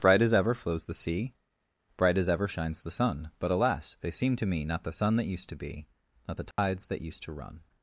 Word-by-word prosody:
Bright 95 Hz, +4 st, +8 dB
as 115 Hz, 0 st, +4 dB
ever 115 Hz, +2 st, +5 dB
flows 85 Hz, -8 st, -3 dB
the -, -, -5 dB
sea, 110 Hz, +10 st, -1 dB, 0.6 s
Bright 90 Hz, 0 st, +4 dB
as 95 Hz, -1 st, +2 dB
ever 95 Hz, +3 st, +2 dB
shines 80 Hz, -4 st, -3 dB
the -, -, -8 dB
sun, 80 Hz, +3 st, +1 dB
But 90 Hz, -, -1 dB
alas! 90 Hz, -, +2 dB
they -, -, -3 dB
seem 130 Hz, +9 st, +2 dB
to 110 Hz, -, -2 dB
me 80 Hz, -5 st, -1 dB
Not 80 Hz, +1 st, -3 dB
the 80 Hz, -, -6 dB
sun 105 Hz, +6 st, +3 dB
that 120 Hz, -, 0 dB
used 90 Hz, -1 st, -4 dB
to -, -, -8 dB
be, 75 Hz, -, -10 dB, 0.4 s
Not -, -, -7 dB
the -, -, -6 dB
tides 95 Hz, -2 st, -1 dB
that -, -, -5 dB
used 80 Hz, 0 st, -9 dB
to 80 Hz, -, -9 dB
run. 75 Hz, +2 st, -13 dB
90 Hz, 245 wpm, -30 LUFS, 80-100 Hz, 0.6 s, Bright